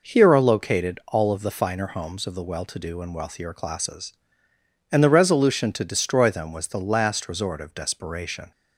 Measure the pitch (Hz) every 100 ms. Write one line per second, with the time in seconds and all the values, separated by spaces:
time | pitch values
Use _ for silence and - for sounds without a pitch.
0 | - 233 196 139 127 107 - 98 90 87
1 | - 110 104 101 104 - 92 90 98 95
2 | 82 90 - 90 87 87 90 90 82 85
3 | 87 82 78 - 85 82 82 80 - -
4 | - _ _ _ _ _ _ _ _ 147
5 | 147 160 185 156 139 - 117 - 92 95
6 | - 131 117 92 80 80 - 101 95 110
7 | 107 107 - 87 101 78 78 - 78 -
8 | 87 85 85 - 85 _ _